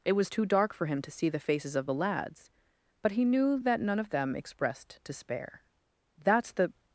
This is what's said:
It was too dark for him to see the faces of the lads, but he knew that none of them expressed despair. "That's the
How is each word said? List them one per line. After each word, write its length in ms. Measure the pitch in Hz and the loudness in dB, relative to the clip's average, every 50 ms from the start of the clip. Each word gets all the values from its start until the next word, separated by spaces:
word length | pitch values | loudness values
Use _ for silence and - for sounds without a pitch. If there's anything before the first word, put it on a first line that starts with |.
| _ | _
It 100 | 180 196 | 2 2
was 180 | 202 196 - | 2 2 0
too 160 | - - 220 | 0 -2 2
dark 280 | 196 202 190 208 214 - | 4 4 4 4 2 0
for 120 | - 170 | -4 -2
him 160 | 151 147 139 | -2 -2 -4
to 100 | 143 - | -4 -8
see 180 | - - 170 160 | -6 -2 -2 0
the 100 | 151 151 | 0 -2
faces 360 | - - 151 147 143 139 147 | -2 -2 -2 -2 -2 -4 -4
of 120 | 139 131 | -4 -2
the 100 | 135 135 | -2 -2
lads, 560 | 139 175 208 190 131 - - - - - - _ _ _ _ _ _ _ _ _ _ | -2 -2 -2 -2 -4 -6 -8 -12 -16 -20 -20 _ _ _ _ _ _ _ _ _ _
but 100 | - 214 | -2 -2
he 120 | 202 233 247 | 0 2 2
knew 340 | 240 247 262 269 277 285 | 2 4 4 2 2 2
that 220 | 269 247 247 240 - | 0 0 0 0 0
none 200 | - 202 202 214 | 0 -2 -2 -2
of 100 | 214 208 | -2 -2
them 260 | - 139 135 135 131 | -2 -2 -2 -2 -4
expressed 640 | - - - - _ 143 120 117 - - _ - - _ | -6 -8 -12 -6 _ -2 -2 -2 -6 -16 _ -20 -18 _
despair. 580 | - - - - - 120 117 - - - - _ _ _ _ _ _ _ _ _ _ _ | -14 -14 -14 -8 -6 -6 -6 -6 -12 -16 -20 _ _ _ _ _ _ _ _ _ _ _
"That's 340 | - - 196 208 240 233 - | 0 4 4 4 4 2 -2
the 220 | - - 185 170 - _ _ _ | 0 0 0 0 0 _ _ _